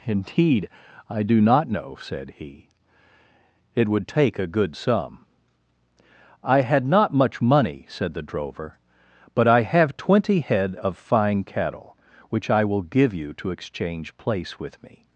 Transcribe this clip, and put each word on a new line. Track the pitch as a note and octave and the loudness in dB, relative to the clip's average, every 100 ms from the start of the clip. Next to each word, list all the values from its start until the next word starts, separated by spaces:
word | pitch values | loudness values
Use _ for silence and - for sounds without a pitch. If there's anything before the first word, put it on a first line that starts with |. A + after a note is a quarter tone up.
"Indeed, | - G2+ F#2+ - E3+ A#2+ F2 - - - _ | -2 -4 -2 0 2 2 -2 -14 -20 -20 _
I | A2 | -4
do | G#2 A2+ | 2 4
not | G#2+ C3 C3+ | 6 4 2
know," | F#2+ C2+ C2+ | -6 -6 -16
said | - C#2+ C2+ - | -12 -10 -12 -14
he, | D2 C2+ _ _ _ _ _ _ _ _ _ _ _ | -16 -18 _ _ _ _ _ _ _ _ _ _ _
"it | - G#2+ | 0 2
would | G#2 F#2+ | 0 0
take | D3+ C3+ - | 0 0 0
a | F2+ | -4
good | G#2 F#2+ | -2 -2
sum." | D2 - A2 C#2 - _ _ _ _ _ _ _ _ _ _ _ _ | -2 -2 -2 -4 -14 _ _ _ _ _ _ _ _ _ _ _ _
"I | C3 C#3 | 0 0
had | A#2+ C#3 | 2 0
not | B2+ F#3+ G3+ | 2 2 2
much | C3+ B2 - | 2 0 0
money," | A#2 C#3+ G2 C#2 - | 2 4 2 -4 -16
said | - F2+ | -6 -6
the | D#2 | -6
drover, | D2+ D#2+ D2 C2 D#2 _ _ _ _ _ _ | -8 -6 -8 -10 -14 _ _ _ _ _ _
"but | - A#2 | 2 4
I | A#2+ | 4
have | G#2+ E3+ D#3 - | 4 2 2 -2
twenty | - G3+ G3+ F#3+ | 2 2 4 -2
head | - G#2+ F#2+ F#2 | 0 0 0 -2
of | G2+ F2 | -6 -6
fine | _ A#2 G#2 G2+ | _ 2 2 0
cattle, | F#2+ - E2 - - _ _ _ _ | -4 -4 -4 -6 -20 _ _ _ _
which | A2+ - | -6 0
I | G#2+ | 0
will | G#2+ G2+ | 2 -2
give | E2+ B2+ C3+ | 0 2 2
you | F#2 D2 | 0 -10
to | D2 F#2+ | -8 -6
exchange | F2 - - F2 E2 D#2 _ | -6 -10 -8 -8 -6 -12 _
place | - G2+ E2 - | -4 -4 -6 -12
with | D2 - | -14 -14
me." | - - _ | -20 -20 _